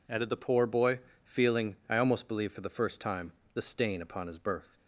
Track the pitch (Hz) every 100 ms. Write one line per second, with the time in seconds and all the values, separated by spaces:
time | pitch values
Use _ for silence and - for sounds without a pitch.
0 | - 113 113 120 - 123 120 117 123 127
1 | - _ _ - 123 117 107 95 - 113
2 | 131 120 - 107 104 - 92 - 110 -
3 | 110 92 85 _ _ - - - 113 92
4 | 85 98 87 82 107 87 - _